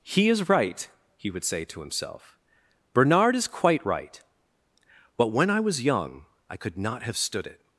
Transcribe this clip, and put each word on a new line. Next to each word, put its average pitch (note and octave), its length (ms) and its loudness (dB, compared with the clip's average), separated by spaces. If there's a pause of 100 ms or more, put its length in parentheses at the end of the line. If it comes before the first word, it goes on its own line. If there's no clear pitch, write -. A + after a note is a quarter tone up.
"He G#3 280 2
is G#3 200 0
right," A#2 400 0 (280)
he - 120 -8
would F2+ 140 -8
say E2 220 -4
to - 160 -14
himself; - 560 -10 (560)
"Bernard F3 420 4
is A#3+ 120 -2
quite - 380 2
right. D#2 360 -4 (960)
But A#2 100 4
when C3+ 220 2
I G#3+ 100 0
was F3+ 240 -2
young D#2 420 -2 (240)
I F#2 80 -12
could F#2 200 -8
not A2 260 -4
have A#2 140 -6
stood - 280 -6
it. - 180 -18 (140)